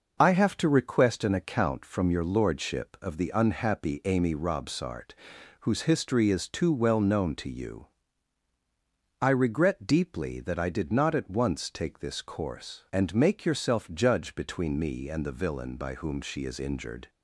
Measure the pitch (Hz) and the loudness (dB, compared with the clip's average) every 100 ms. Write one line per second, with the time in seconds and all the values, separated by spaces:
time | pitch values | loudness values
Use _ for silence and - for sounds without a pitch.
0 | _ _ 160 185 202 - 165 139 - - | _ _ 4 6 2 2 4 4 2 4
1 | 123 - 107 95 - - 85 65 - - | 4 4 0 0 -2 0 0 -2 -6 0
2 | 90 87 85 101 101 69 - 67 - - | 2 2 2 2 2 0 -4 -6 -8 -10
3 | 95 78 90 104 113 - 113 101 82 71 | -10 -4 -2 2 2 2 -2 -2 -4 -2
4 | 95 92 87 76 85 76 64 - 65 60 | 0 2 2 0 -2 -2 -4 -8 -8 -10
5 | - - - - - _ - 107 - 160 | -14 -20 -20 -20 -20 _ -2 -2 0 0
6 | - 123 107 92 - - 175 139 117 110 | 2 2 4 2 -2 0 0 4 2 4
7 | 98 104 87 67 69 62 58 55 - _ | 4 4 0 -4 -8 -8 -10 -10 -18 _
8 | _ _ _ _ _ _ _ _ _ _ | _ _ _ _ _ _ _ _ _ _
9 | _ _ 131 131 127 110 180 190 98 170 | _ _ 2 4 2 4 2 2 2 2
10 | 180 - 67 64 69 82 90 85 76 117 | 2 -4 -6 -6 -4 -2 0 -2 0 0
11 | 156 151 - 98 123 80 - - 78 - | 2 0 -2 -2 0 -2 -6 -6 -8 -6
12 | 71 - - - 73 60 - - _ 95 | -8 -8 -10 -8 -8 -8 -14 -18 _ 0
13 | 95 104 160 214 175 147 - 113 - 82 | 2 4 4 2 -4 -2 0 -2 -4 0
14 | 123 101 78 - 76 - 82 73 80 64 | 2 2 -2 -10 -8 -4 -2 0 -2 -4
15 | 69 80 71 65 87 71 62 64 67 67 | -6 -4 -6 -4 -4 -4 -8 -8 -8 -6
16 | 80 71 - 71 65 64 69 67 58 60 | -6 -6 -6 -8 -8 -6 -6 -6 -6 -12
17 | - _ | -16 _